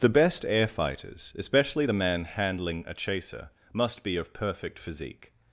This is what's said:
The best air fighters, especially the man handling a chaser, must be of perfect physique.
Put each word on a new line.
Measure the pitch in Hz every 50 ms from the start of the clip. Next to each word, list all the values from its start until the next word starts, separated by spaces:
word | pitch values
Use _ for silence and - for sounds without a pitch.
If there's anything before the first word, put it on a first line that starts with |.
The | 123 117
best | 110 143 160 180 170 - -
air | - 104 110 110
fighters, | 107 - - 80 71 67 - - - - - - - -
especially | - - - - 139 139 - - 156
the | 147 123
man | 107 98 95 90 87 87
handling | 85 82 - 110 101 95 92 90 90 85 82 82 82
a | - -
chaser, | - - - 98 92 82 - - 58 65 67 _ _ _ _
must | - 107 120 117 - - -
be | 101 90
of | 85 82 -
perfect | _ - 107 101 92 - - 82 - -
physique. | - 90 80 73 78 62 - _ - - _ _ _ _